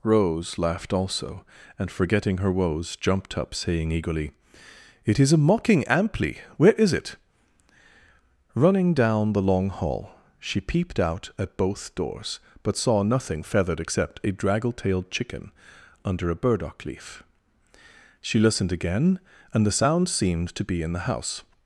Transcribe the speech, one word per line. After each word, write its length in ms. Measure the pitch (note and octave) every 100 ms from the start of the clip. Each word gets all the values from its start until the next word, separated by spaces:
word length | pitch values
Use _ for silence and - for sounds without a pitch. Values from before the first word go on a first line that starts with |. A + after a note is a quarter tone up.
Rose 540 | A2 A2 F#2 D#2+ E2+ -
laughed 360 | E2+ E2+ -
also, 520 | F#2+ F#2+ - - F#2+ - - - -
and, 140 | F#2+
forgetting 460 | - F2+ G#2 G#2 F#2
her 140 | G2
woes, 440 | F#2 F2+ D#2 E2+
jumped 420 | - - F#2+ - -
up, 160 | -
saying 380 | - - E2+ D#2+
eagerly," 400 | E2 D#2+ D#2 D2+ _ _ - - - - _
It 140 | - G#2+
is 120 | C3+
a 60 | D#3+
mocking 460 | D3 A3+ - F3+
amply. 540 | - C#3+ G#3+ - D#2 - - -
Where 160 | E3+
is 200 | A3 G#3+
it?" 220 | - - - _ _ _ _ _ _ _ _ _ _ _ _ _
Running 380 | A#2 D#3+ G3 F3+
down 400 | D3+ A2+ G#2+ G#2+
the 80 | G#2
long 280 | F#2+ F#2 G2
hall, 420 | F#2 E2 A#1 - - _ _
she 220 | - G2+
peeped 380 | - E3+ F3 -
out 300 | E2 E2+ - -
at 200 | G2 -
both 360 | F#2+ G2 -
doors, 460 | - D2 - - - _ -
but 140 | - -
saw 260 | - G#2+
nothing 400 | G2+ B2+ - D#2
feathered 360 | D2+ G#2+ F2 D#2+
except 460 | D#2+ - E2+ -
a 60 | A2+
draggle 400 | F#2+ G2 G#2 A#2+
tailed 400 | - G2 F#2 F2+
chicken 400 | - - - - _ - - - _
under 260 | - F2+ F2
a 60 |
burdock 480 | E2 B2+ G#2+ D2+ -
leaf. 400 | - - - - - _ _ _ _ - - - - _
She 180 | - A2+
listened 320 | A2 - F#2
again, 480 | F2 F2 F#2+ E3+ F#3 _ - -
and 120 | A2+
the 60 | G#2
sound 380 | - C#3 E3+ F3+
seemed 460 | - F#2+ E2 E2+
to 80 | -
be 180 | - F2
in 120 | D#2+
the 160 | F2 G2+
house. 340 | C2 - - - _